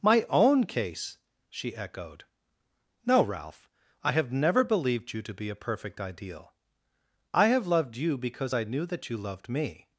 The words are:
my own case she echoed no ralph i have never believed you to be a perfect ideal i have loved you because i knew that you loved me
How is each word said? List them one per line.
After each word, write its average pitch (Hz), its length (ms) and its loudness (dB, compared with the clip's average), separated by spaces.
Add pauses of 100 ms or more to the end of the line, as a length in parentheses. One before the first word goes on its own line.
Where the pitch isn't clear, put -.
my 214 280 4
own 240 360 6
case - 520 -4 (320)
she 113 260 -8
echoed 92 500 -12 (800)
no 240 180 6
ralph 82 460 -6 (340)
i 135 100 0
have 135 180 0
never 165 320 2
believed 131 500 0
you 110 80 -4
to 110 120 -10
be 104 160 -6
a 101 60 -6
perfect 104 460 -8
ideal 92 520 -10 (800)
i 190 140 6
have 233 200 2
loved 151 300 0
you 147 200 -2
because 123 360 -4
i 117 120 0
knew 131 220 -4
that 170 240 -8
you 117 80 -4
loved 101 320 -8
me 120 380 -4 (100)